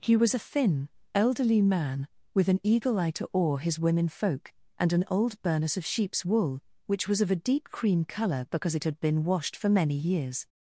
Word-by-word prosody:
He 230 -1 +5
was 230 -1 +4
a 250 - 0
thin, 180 - 0 0.2
elderly 230 +1 +3
man, 150 -9 +1 0.3
with 190 -1 +3
an 185 0 +4
eagle 230 +2 +2
eye 170 -3 0
to - - -6
awe 165 -6 +2
his 160 +3 -2
women 165 +1 +2
folk, 160 -4 -3 0.3
and 175 - +2
an 175 +1 +2
old 210 +3 0
burnous 160 -2 0
of 180 - -4
sheep's 205 -3 -1
wool, 175 -10 +1 0.3
which 200 -2 -1
was 205 +1 +1
of 210 - +2
a 190 - +3
deep 255 - -1
cream 190 -7 +1
colour 160 - -3
because 165 0 -2
it 155 - -2
had 155 -1 -3
been 155 0 +1
washed 175 -2 -1
for 205 - -1
many 180 -8 +3
years. 145 -4 -2
180 Hz, 205 wpm, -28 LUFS, 155-210 Hz, 0.3 s, He